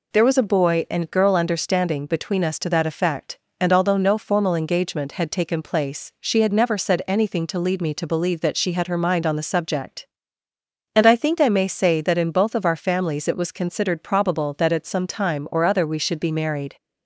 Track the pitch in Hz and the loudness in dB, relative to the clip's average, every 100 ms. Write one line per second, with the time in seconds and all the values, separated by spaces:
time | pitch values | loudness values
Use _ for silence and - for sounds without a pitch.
0 | _ 208 240 269 208 190 175 165 - 175 | _ 4 4 4 2 2 4 2 0 -4
1 | 165 185 196 185 170 165 - 185 180 147 | -2 2 4 2 0 -2 0 0 0 -2
2 | 143 160 - 196 170 - 175 165 156 - | -2 -4 -2 0 0 -2 -2 0 0 0
3 | 170 143 - - _ _ 180 185 185 196 | -2 -2 -10 -20 _ _ 2 4 4 2
4 | 190 214 - 208 196 170 160 175 180 156 | 2 0 0 0 2 0 0 -2 -2 -4
5 | 143 - 165 - 165 165 - 165 143 143 | -6 -4 -4 -2 -2 -4 -2 -2 -2 -8
6 | - _ - 226 220 208 233 208 - 175 | -16 _ -2 2 2 2 0 -2 0 -2
7 | - 220 220 170 165 180 180 185 165 147 | 0 0 0 -2 -4 -2 -2 -2 -2 -4
8 | 151 160 180 170 156 - 190 175 175 175 | -4 -2 -2 0 -2 -2 -4 -2 -2 -2
9 | 170 180 160 151 151 180 165 147 127 - | 0 0 0 -2 -2 -4 -2 -6 -6 -16
10 | - _ _ _ _ _ _ _ _ 220 | -20 _ _ _ _ _ _ _ _ 4
11 | 214 233 302 330 277 196 190 - 180 160 | 6 4 2 2 4 4 0 0 2 2
12 | 156 170 165 170 214 226 180 165 - 180 | 0 0 2 2 2 2 0 -2 -2 -2
13 | 180 147 - - 175 - 175 - 190 165 | -2 -2 -2 -2 -4 -4 -6 -2 -2 -2
14 | - 196 202 160 147 143 165 160 - 190 | -2 0 0 0 -4 0 0 0 -2 -4
15 | 180 - 190 147 143 165 170 202 156 156 | -4 -4 -2 -2 -4 0 2 2 0 -2
16 | - 160 165 160 156 147 143 - _ _ | -4 -2 -2 -2 -2 -4 -6 -12 _ _